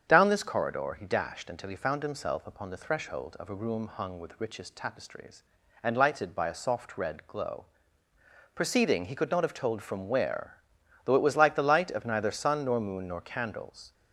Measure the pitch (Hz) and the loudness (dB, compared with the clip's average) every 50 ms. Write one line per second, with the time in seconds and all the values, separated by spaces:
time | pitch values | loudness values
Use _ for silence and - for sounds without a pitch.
0 | _ - 160 170 196 202 208 101 - - - 107 76 69 - 71 67 71 78 80 | _ 8 8 8 10 8 4 0 -2 -2 -2 0 0 0 -2 -4 -4 -4 -6 -8
1 | 104 90 113 104 87 65 - - - - 87 82 - 98 98 - - 135 143 147 | -4 -2 0 0 0 -2 -8 -12 -12 -12 -12 -10 -10 -10 -10 -4 -4 -4 -2 -2
2 | 147 147 143 - - - 69 - - - - - 104 92 92 87 - - 160 156 | -4 -6 -8 -4 -2 -2 -2 -2 -4 -12 -14 -12 -10 -10 -10 -12 -4 -4 -4 -4
3 | - - - 67 64 73 - - - 104 101 95 110 117 113 110 110 101 - - | -4 -6 -8 -8 -8 -8 -12 -14 -10 -10 -8 -6 -4 -4 -2 -4 -4 -8 -6 -8
4 | 101 92 92 87 85 80 - _ 113 107 - - - - _ - - 117 - 101 | -8 -8 -8 -10 -12 -14 -8 _ -8 -8 -8 -14 -14 -14 _ -10 -10 -10 -10 -10
5 | - - - - - - - - _ _ _ _ _ _ _ - - 117 117 123 | -20 -18 -16 -18 -18 -18 -20 -20 _ _ _ _ _ _ _ -4 -2 -2 4 4
6 | 135 147 151 - 104 87 - 95 85 85 87 - - 127 120 117 - - - - | 4 4 4 -2 -8 -6 -2 -2 -2 -2 -2 -4 -2 -2 -2 -2 -4 -14 -8 -4
7 | 90 80 76 76 - - - 104 90 - - - - _ _ _ _ _ _ _ | -4 -4 -6 -8 -14 -12 -8 -6 -6 -6 -6 -10 -12 _ _ _ _ _ _ _
8 | _ _ _ _ _ - - - - _ _ - 175 - - 254 233 156 113 85 | _ _ _ _ _ -20 -20 -20 -20 _ _ -4 -4 2 4 4 6 6 4 2
9 | 90 92 135 - 160 131 175 175 170 160 - - - 120 113 101 - - 110 98 | 2 -4 -2 -2 0 0 2 0 0 0 -2 -2 0 0 0 -2 -4 -6 -6 -6
10 | 95 98 127 131 98 - - - - - - _ _ _ _ _ _ _ - - | -2 0 2 2 2 2 0 -4 -6 -10 -18 _ _ _ _ _ _ _ -20 -8
11 | _ - 131 135 - 147 135 151 151 147 151 156 143 143 151 165 180 - - 107 | _ 4 4 6 6 4 8 8 6 8 6 2 4 6 6 6 4 0 -4 -4
12 | - 117 113 107 104 104 - - - 147 147 151 143 127 120 117 107 98 95 95 | -2 0 0 2 0 0 -2 0 0 0 0 2 0 2 2 2 0 -2 -4 -4
13 | 92 90 87 85 - - - 131 120 110 87 - - - _ - - - _ _ | -4 -6 -6 -8 -8 -8 -6 -6 -6 -4 -6 -10 -12 -12 _ -20 -20 -20 _ _
14 | _ _ | _ _